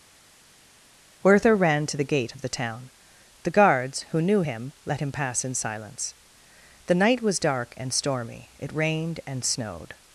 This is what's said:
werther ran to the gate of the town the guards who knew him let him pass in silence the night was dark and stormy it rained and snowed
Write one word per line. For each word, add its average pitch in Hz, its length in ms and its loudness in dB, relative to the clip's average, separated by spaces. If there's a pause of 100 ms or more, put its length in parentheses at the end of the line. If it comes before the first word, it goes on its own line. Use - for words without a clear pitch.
(1200)
werther 202 320 8
ran 151 320 4
to 143 100 -6
the 147 80 0
gate 135 300 0
of - 60 -18
the 127 80 -6
town 120 420 -8 (540)
the 175 60 0
guards 139 600 4
who 160 100 0
knew 190 220 2
him 131 320 -6 (120)
let 147 160 -4
him 139 120 -4
pass 131 320 -4
in 131 100 -6
silence 110 600 -8 (720)
the 180 80 2
night 226 280 2
was 202 160 0
dark 131 380 -2
and 131 160 -8
stormy 123 680 -4
it - 140 -10
rained 160 540 -4
and 131 180 -8
snowed 90 500 -6 (200)